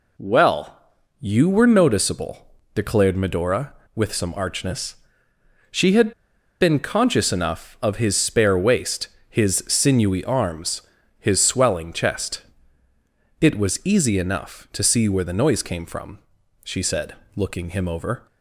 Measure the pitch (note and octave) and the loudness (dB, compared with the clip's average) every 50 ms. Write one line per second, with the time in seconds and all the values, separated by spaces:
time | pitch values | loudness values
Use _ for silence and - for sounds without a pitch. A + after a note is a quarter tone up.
0 | _ _ _ - A2 G2 G#2+ C#3+ F3 B2+ E2 D2+ D2+ - - _ _ _ _ _ | _ _ _ -14 -4 2 4 6 6 4 4 0 -6 -12 -20 _ _ _ _ _
1 | _ _ _ _ - G2 G#2 A2+ D3+ F#3 F#3+ G#3 A#3+ A#3+ A3+ G3 F3 C#3+ A2 F#2+ | _ _ _ _ -6 0 2 4 4 4 4 4 6 6 6 6 6 4 4 2
2 | - - E2+ - - - - - _ - - _ _ _ _ G#2+ G2 - - G#2+ | 0 -2 -4 -6 -8 -10 -10 -16 _ -20 -20 _ _ _ _ -6 -4 0 2 4
3 | G2 F#2+ F2+ F#2+ F#2+ F2+ D2+ E2+ E2+ F2+ F#2 A2 C#3+ C#3 - - _ _ _ A2 | 4 4 2 0 -2 -2 -2 -2 -2 -2 -2 -2 -4 -8 -14 -20 _ _ _ -4
4 | G#2+ - - - F#2 F2 D#2 G2 F#2+ F#2 - - - F#2 F2 - - - - _ | -4 -4 -4 -6 -6 -6 -6 -6 -6 -6 -6 -8 -8 -8 -8 -8 -10 -12 -14 _
5 | _ _ _ _ _ _ _ _ _ _ _ _ _ _ - - - F#3 F#3+ A3+ | _ _ _ _ _ _ _ _ _ _ _ _ _ _ -4 2 2 4 6 4
6 | A#3 A3 - _ _ _ _ _ _ _ _ _ F#3 F3 D3+ C3 - - - G3+ | 4 2 -2 _ _ _ _ _ _ _ _ _ 2 4 4 2 -2 -2 0 0
7 | B3 B3 - A#2 G2 - G#2 F2+ F2 E2 E2 - - - - _ - A2 F#2+ - | 0 2 2 0 0 0 -2 -2 -2 -4 -4 -6 -10 -20 -12 _ -4 -4 -2 0
8 | A#2 G#2 F#2+ - - - - A#2 A2 G2+ F#2+ F2+ F2+ A#2 B2+ E2+ - - - - | -2 0 0 -2 -2 0 0 2 2 4 2 2 2 2 2 0 0 -6 -8 -8
9 | - - _ _ _ _ - A#2+ G#2+ G2 F2+ - - - - - - C#3+ C3+ B2 | -10 -14 _ _ _ _ 0 0 2 2 0 -2 -4 -4 -4 0 2 2 4 4
10 | G#2+ G2 F#2 F2+ - - C3 C3+ A2 F2 D#2+ D#2 E2+ - - - _ _ _ _ | 2 2 0 -2 -4 -2 -2 -2 -2 -4 -6 -8 -8 -8 -8 -8 _ _ _ _
11 | _ _ _ _ - A2 F#2+ - - - - A#2 B2+ A#2+ F#2+ E2 E2 E2+ E2 - | _ _ _ _ -2 0 2 2 0 0 2 2 2 2 2 -2 -8 -10 -8 -4
12 | - G#2+ - - - - - - _ _ _ _ _ _ _ _ _ _ _ _ | -4 -4 -4 -4 -10 -10 -10 -14 _ _ _ _ _ _ _ _ _ _ _ _
13 | _ _ _ _ _ _ _ _ D#3+ D#3 - G#2 G#2 F#2+ - - - F3+ G#3 G#3 | _ _ _ _ _ _ _ _ 0 2 2 2 -2 -2 -2 -4 -2 0 0 2
14 | D3+ A#2+ G2 F#2 F2 F2+ G2 E2 - - - - - _ - - G2+ - - A#2+ | 2 2 0 -2 -2 -2 -4 -6 -6 -12 -20 -20 -20 _ -6 -4 -2 0 2 2
15 | A2+ G#2 F#2+ F#2+ F2+ E2 F2 G2 C3 D#3 A#2 F#2+ - - F#2 E2+ E2 - - - | 0 2 0 -2 -2 -2 -2 0 0 0 0 -2 -4 -8 -8 -10 -10 -10 -12 -12
16 | - - G2 - _ _ _ _ _ _ _ _ _ - - G2 F2+ - - E2 | -12 -12 -18 -20 _ _ _ _ _ _ _ _ _ -8 -6 -6 -4 -2 -4 -4
17 | D2 - - - _ _ _ G#2 G2 - - F2+ F2 E2+ F2+ G2+ F#2 F2 E2+ E2 | -6 -8 -14 -20 _ _ _ -6 -6 -4 -4 -8 -10 -6 -6 -6 -4 -4 -6 -6
18 | - F#2 A#2+ - _ _ _ _ | -6 -6 -8 -8 _ _ _ _